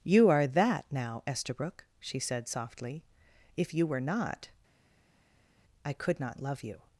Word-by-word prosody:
"You 215 +5 +9
are 145 -3 +6
that 190 - +4
now, 120 -4 -4
Esterbrook," 140 - -4
she 100 - -6
said 125 -2 -2
softly. 125 +5 -7 0.5
"If 175 -2 -1
you 165 +1 +4
were 135 -5 -2
not, 130 - -3 1.4
I 145 - -3
could 170 +5 -1
not 130 -1 -6
love 140 -1 -5
you." 105 -3 -11
140 Hz, 145 wpm, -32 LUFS, 125-165 Hz, 1.4 s, You